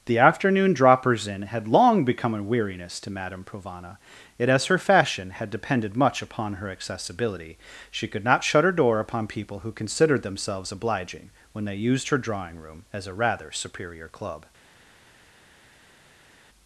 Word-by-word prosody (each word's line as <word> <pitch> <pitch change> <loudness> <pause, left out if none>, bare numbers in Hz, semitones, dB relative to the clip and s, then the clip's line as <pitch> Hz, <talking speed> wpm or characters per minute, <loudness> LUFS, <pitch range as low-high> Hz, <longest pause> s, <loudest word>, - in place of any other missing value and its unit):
The 120 -1 +1
afternoon 195 - +5
droppers 130 -6 +5
in 100 -1 -8
had 110 +1 -7
long 215 - +6
become 125 -1 -1
a 105 - -5
weariness 100 -5 -4
to 105 - -11
Madame 95 -1 -10
Provana, 90 -4 -15 0.4
yet 120 +1 +1
as 130 0 +4
her 185 +4 +3
fashion 160 - +3
had 105 +3 -10
depended 115 -7 -3
much 140 - +1
upon 105 -3 -8
her 100 0 -9
accessibility, 90 -3 -8 0.3
she - - -5
could - - -9
not - - +4
shut 150 - +4
her 185 - +5
door 120 - +2
upon 110 0 -5
people 100 -1 -10
who 110 +2 -10
considered 120 +7 +1
themselves 100 -2 -7
obliging 105 -3 -6 0.2
when 105 -1 -7
they 100 -1 -7
used 125 +6 -1
her 145 - +2
drawing 100 -9 -7
room 80 0 -20
as 100 -2 -10
a 95 - -12
rather - - -2
superior 80 -3 -9
club. - - -12
110 Hz, 160 wpm, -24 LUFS, 95-125 Hz, 0.4 s, long